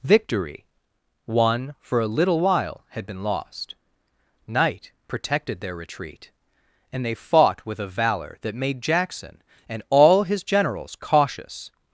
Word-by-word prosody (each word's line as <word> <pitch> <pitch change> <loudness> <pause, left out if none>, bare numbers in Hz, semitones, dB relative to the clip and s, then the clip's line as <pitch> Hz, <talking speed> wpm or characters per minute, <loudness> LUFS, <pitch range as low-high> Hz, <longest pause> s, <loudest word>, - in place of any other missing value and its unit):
Victory, 120 - +2 0.6
won 115 +5 +1
for 120 - -2
a 110 -2 -2
little 170 +4 +2
while, 185 -1 0
had - - -9
been 95 -1 -11
lost. 105 -1 -6 0.7
Night - - -1 0.2
protected - - -4
their 90 -2 -7
retreat, 85 0 -13 0.6
and 130 -1 -5
they 115 - -2
fought 155 +5 +3
with 110 0 -8
a 100 - -5
valor 115 +4 -2
that 110 0 -6
made 135 -1 -4
Jackson 175 +7 -2 0.3
and 110 -2 -8
all 155 +8 +8
his 200 -1 -2
generals 200 +1 -1
cautious. 145 -3 0
125 Hz, 135 wpm, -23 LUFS, 110-165 Hz, 0.7 s, all